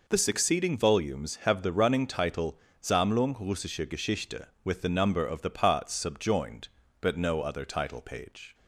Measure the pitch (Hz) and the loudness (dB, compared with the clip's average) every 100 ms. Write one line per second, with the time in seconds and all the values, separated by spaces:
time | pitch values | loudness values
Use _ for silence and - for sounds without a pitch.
0 | _ 208 - - - 175 180 135 110 107 | _ 2 2 0 2 2 2 4 6 6
1 | 73 67 78 - - 98 92 87 113 131 | 2 -6 -8 -2 0 2 0 2 4 2
2 | 131 - 87 87 82 - _ _ - 92 | 0 0 -2 0 -4 -6 _ _ 0 2
3 | 98 113 131 135 95 101 - - 71 - | 4 2 0 -2 -6 -6 -6 -6 -6 -4
4 | - 104 - - - _ 95 87 107 90 | -2 -2 -4 -10 -12 _ -4 -2 0 2
5 | 101 87 76 80 85 - 98 73 - - | 2 2 -2 -4 -6 2 2 2 -2 -6
6 | 85 73 110 98 62 57 - _ _ _ | -6 -4 0 0 -2 -12 -20 _ _ _
7 | - 85 87 80 71 69 69 80 69 64 | -2 0 0 0 -2 -6 -6 -4 -4 -8
8 | - 69 - - - _ | -12 -14 -14 -18 -20 _